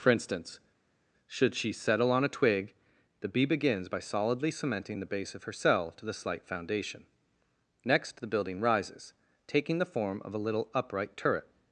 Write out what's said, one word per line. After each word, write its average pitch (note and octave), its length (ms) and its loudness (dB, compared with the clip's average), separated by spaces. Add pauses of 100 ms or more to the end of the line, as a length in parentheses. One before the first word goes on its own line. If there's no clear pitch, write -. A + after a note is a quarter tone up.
For - 80 6
instance, G#2+ 500 0 (680)
should - 260 2
she A2 160 -2
settle A#2 400 2
on B2+ 140 4
a C3+ 100 -4
twig, G#2 400 2 (460)
the G2+ 80 -6
Bee B2 160 2
begins C#3 420 0
by F#2 140 -4
solidly B2 500 0
cementing G#2+ 480 -4
the F#2+ 80 -6
base G2 300 -6
of - 80 -14
her A2 80 -8
cell F#2+ 400 2
to - 120 -18
the G#2+ 80 -4
slight - 320 -6
foundation. F#2 600 -4 (800)
Next, C#3+ 340 0
the A#2+ 80 -6
building G2 340 0
rises, A2 520 0 (340)
taking D3 320 0
the F3 80 0
form G#2 380 -2
of G2 100 -8
a G#2+ 100 -2
little A2 300 0
upright G#2 420 -2
turret. G#2+ 300 0 (240)